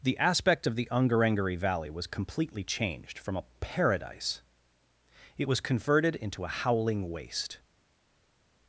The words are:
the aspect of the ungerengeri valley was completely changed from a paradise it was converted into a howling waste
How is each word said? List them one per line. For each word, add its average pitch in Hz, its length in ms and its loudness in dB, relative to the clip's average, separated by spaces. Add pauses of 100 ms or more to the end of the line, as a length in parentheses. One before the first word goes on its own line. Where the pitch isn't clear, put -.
the 131 140 2
aspect 175 480 2
of 117 100 2
the 120 160 -2
ungerengeri 113 640 4
valley 85 360 -2
was 85 160 -6
completely 107 560 -4
changed 87 560 -6
from 95 180 -6
a 87 60 -6 (160)
paradise - 840 -2 (960)
it 135 120 -2
was 131 140 2
converted 151 560 2
into 98 260 -6
a 85 60 -4
howling 110 640 0
waste - 480 -8 (1120)